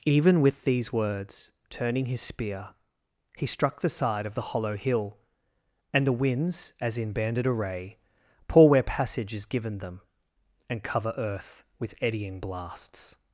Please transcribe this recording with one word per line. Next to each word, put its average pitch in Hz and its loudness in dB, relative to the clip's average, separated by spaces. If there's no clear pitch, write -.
Even 156 6
with 139 4
these 123 0
words, 104 -4
turning 123 -2
his 123 -2
spear, 98 -6
he - -2
struck - -2
the 165 0
side 107 -2
of 104 -8
the 120 -4
hollow 110 -2
hill, 107 -2
and 139 2
the 131 2
winds, 135 -2
as 117 -2
in 107 -4
banded 113 -2
array, 95 -4
pour 160 10
where 135 8
passage 120 -4
is 104 -6
given 110 -4
them, 92 -10
and 117 -6
cover 110 -2
earth 104 -8
with 117 -8
eddying 104 -4
blasts. 90 -10